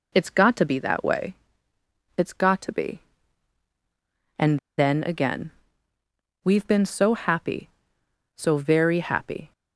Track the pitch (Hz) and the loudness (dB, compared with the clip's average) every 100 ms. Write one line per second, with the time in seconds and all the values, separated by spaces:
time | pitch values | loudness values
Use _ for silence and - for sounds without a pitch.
0 | _ 190 - - 208 240 156 131 107 - | _ -2 0 2 2 2 -2 -2 -2 -2
1 | - - - - _ _ _ _ _ _ | -2 -2 -4 -14 _ _ _ _ _ _
2 | _ - 175 - 190 190 - - 73 - | _ -6 -6 0 0 0 -4 -6 -6 -10
3 | _ _ _ _ _ _ _ _ _ _ | _ _ _ _ _ _ _ _ _ _
4 | _ _ _ - 151 147 _ - 139 147 | _ _ _ 0 0 0 _ 0 2 2
5 | - 165 135 - 160 _ _ _ _ _ | -2 -2 -2 -4 -10 _ _ _ _ _
6 | _ _ _ _ 185 202 - 208 196 - | _ _ _ _ 0 0 2 0 0 2
7 | 202 233 - 165 - - - _ _ _ | 0 2 0 -2 -2 -8 -12 _ _ _
8 | _ _ _ - 160 147 143 160 165 170 | _ _ _ -4 0 0 2 2 2 0
9 | - - - - 156 _ _ | -2 -4 -4 -12 -12 _ _